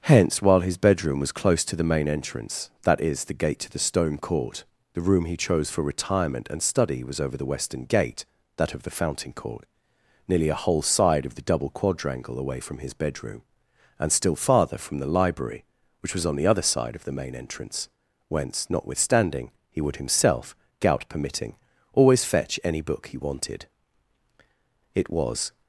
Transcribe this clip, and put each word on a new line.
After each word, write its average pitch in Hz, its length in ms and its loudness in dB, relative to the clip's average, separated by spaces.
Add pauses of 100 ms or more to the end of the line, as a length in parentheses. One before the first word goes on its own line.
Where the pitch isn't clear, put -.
Hence, 113 360 8
while 95 200 8
his 90 180 -4
bedroom 85 400 4
was 69 120 -2
close 87 340 2
to - 100 -6
the 82 80 -2
main 80 240 2
entrance, 71 640 -6 (120)
that 87 160 4
is 76 260 -2
the 73 100 -8
gate 76 240 -2
to - 120 -12
the 71 80 -8
stone 78 380 0
court, - 480 -4 (280)
the 87 140 -4
room 92 180 4
he 82 120 -6
chose 78 320 0
for - 140 -4
retirement 73 680 -2
and 82 140 -6
study 71 400 0
was 65 160 -8
over 67 180 -4
the 65 120 -4
western 65 360 -6
gate, 73 400 0 (320)
that 78 160 0
of 62 80 -12
the - 80 -10
fountain 73 420 -4
court, - 340 -12 (600)
nearly 85 220 2
a 76 120 -2
whole 82 200 2
side 78 460 2
of 65 80 -10
the - 80 -12
double 73 260 0
quadrangle 65 720 -4
away 65 200 -6
from 67 200 -10
his 67 160 -10
bedroom, 60 480 -6 (580)
and 76 100 0
still 85 260 2
farther 104 420 4
from - 220 -8
the 69 140 -2
library, 80 500 0 (380)
which - 120 -8
was 85 120 -2
on 73 120 0
the 76 80 0
other 98 180 4
side 58 320 -2
of - 80 -16
the 69 100 -8
main 65 220 -8
entrance - 520 -10 (420)
whence, 71 400 -4
notwithstanding, 80 800 0 (220)
he 80 100 -4
would 73 140 -2
himself, 67 600 0 (240)
gout 80 280 2
permitting, 69 480 -6 (380)
always 131 300 6
fetch - 400 -2
any 80 160 -2
book - 280 -6
he - 100 -12
wanted. - 480 -8 (1300)
It - 160 0
was 69 420 -4 (160)